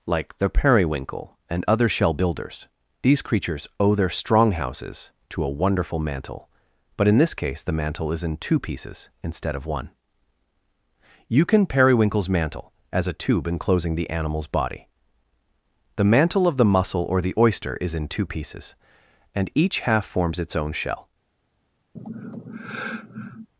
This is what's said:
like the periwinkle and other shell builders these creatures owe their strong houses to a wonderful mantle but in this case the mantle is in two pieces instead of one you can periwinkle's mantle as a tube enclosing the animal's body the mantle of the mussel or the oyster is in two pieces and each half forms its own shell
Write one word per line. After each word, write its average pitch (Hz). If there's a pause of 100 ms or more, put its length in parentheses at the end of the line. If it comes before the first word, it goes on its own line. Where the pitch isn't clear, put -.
like 82
the 98
periwinkle 78 (100)
and 87
other 113
shell 87
builders 82 (360)
these 139
creatures 90 (120)
owe 101
their 98
strong 113
houses 64 (180)
to -
a 69
wonderful 85
mantle 71 (480)
but 101
in 104
this 165
case -
the -
mantle 78
is 82
in 80
two -
pieces - (140)
instead 82
of 69
one 73 (1400)
you 135
can 208
periwinkle's 110
mantle 80 (200)
as 90
a 87
tube 87
enclosing 85
the 80
animal's 78
body 65 (1120)
the 101
mantle 160
of 143
the 123
mussel 95
or 92
the 90
oyster 107
is 85
in 80
two 98
pieces - (640)
and 98
each 175
half 110
forms 85
its 82
own 76
shell - (2500)